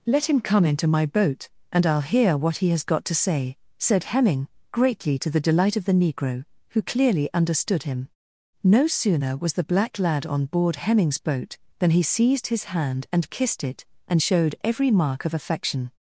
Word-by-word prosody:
"Let 290 +5 +2
him 285 -5 +2
come 205 -3 +3
into 150 +1 +1
my 155 0 +3
boat, 150 -2 -1 0.2
and 175 0 +3
I'll 155 -2 +2
hear 185 - +3
what 160 +2 -1
he 185 -2 +1
has 165 -3 0
got 160 - -2
to 170 - -1
say," 140 -7 0 0.2
said 195 -7 +1
Hemming, 200 - +1 0.2
greatly 220 - 0
to 160 - -3
the 155 -1 0
delight 180 +7 +2
of 200 - -4
the 195 - +1
negro, 145 -8 0 0.3
who 225 - 0
clearly 225 - +1
understood 165 0 +1
him. 130 -1 -6 0.5
No 220 +10 +6
sooner 150 - 0
was 170 +2 -2
the 175 - -1
black 195 +7 -1
lad 160 -5 0
on 145 -3 -2
board 170 +2 -1
Hemming's 190 -9 +1
boat, 135 -5 -5 0.2
than 175 -2 +2
he 175 +2 +4
seized 235 - +2
his 230 -3 -2
hand 135 -6 -3
and 175 -3 0
kissed 255 - -2
it, 130 -1 -7 0.2
and 165 -3 +2
showed 165 -3 +2
every 235 +3 +1
mark 145 -8 +1
of 165 0 -3
affection. 140 -5 -3
170 Hz, 195 wpm, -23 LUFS, 145-205 Hz, 0.5 s, No